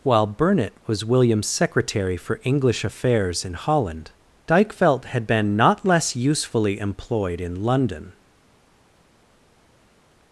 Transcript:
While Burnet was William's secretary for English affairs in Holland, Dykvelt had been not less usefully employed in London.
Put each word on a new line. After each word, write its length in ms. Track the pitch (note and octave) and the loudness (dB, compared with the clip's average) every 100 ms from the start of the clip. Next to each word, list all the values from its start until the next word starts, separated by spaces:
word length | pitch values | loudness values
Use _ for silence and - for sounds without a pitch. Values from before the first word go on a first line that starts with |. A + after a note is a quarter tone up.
While 220 | C#3 A2+ | 4 2
Burnet 520 | G#2 G#2 E3+ G3 G2 - - | 2 0 2 2 -2 -6 -6
was 180 | G#2 | -4
William's 420 | A2 B2+ B2 G#2+ - | 2 4 4 2 -2
secretary 680 | - E3+ C3 A#2 A2 F#2+ F2+ | -2 0 0 -2 -2 -2 -4
for 220 | - A2 | -6 -6
English 400 | B2+ C#3 C3 G#2+ | -2 2 2 0
affairs 640 | - - B2+ A#2 F#2 E2+ | -6 -4 0 0 0 -4
in 80 | F#2+ | -8
Holland, 560 | E2+ - D3+ G2 D#2+ D#2 _ _ _ - | -8 0 0 0 -6 -14 _ _ _ 0
Dykvelt 580 | E3+ G#3+ - F3 B2+ | 2 2 2 2 2
had 220 | - B2+ A2 | -2 -6 0
been 280 | A2+ G#2 | 0 2
not 300 | G#2 C3+ G#3 | 4 4 2
less 300 | F#3+ E3+ - | 2 2 0
usefully 640 | B2 C3 D3+ - A#2 G#2 G2+ | -2 -2 -2 -2 0 0 -2
employed 600 | G2+ F#2+ - A2+ F#2+ E2+ | -6 -6 -6 -4 -2 -4
in 220 | F2 F2+ | -6 -4
London. 520 | A2 C3 A#2+ D#2+ E2+ - _ _ _ _ _ _ _ _ _ _ _ _ _ _ _ _ _ _ _ _ _ | -2 0 0 -4 -14 -20 _ _ _ _ _ _ _ _ _ _ _ _ _ _ _ _ _ _ _ _ _